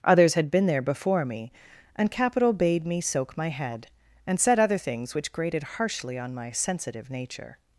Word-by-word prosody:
Others 175 -3 +8
had 160 -4 +1
been 185 +2 +4
there 150 -7 +2
before 155 +6 0
me 110 -1 -8 0.4
and 210 0 +1
capital 245 0 +2
bade 170 -4 +1
me 175 0 -2
soak 135 -5 -2
my 160 +1 -2
head 120 -7 -7 0.4
and 185 -1 -1
said 245 +2 +6
other 215 -2 +5
things 120 -6 -7
which 150 0 -4
grated 165 -2 -3
harshly 145 - -4
on 125 0 -8
my 120 -1 -9
sensitive 130 - -3
nature. 125 -1 -10
160 Hz, 185 wpm, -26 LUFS, 125-185 Hz, 0.4 s, Others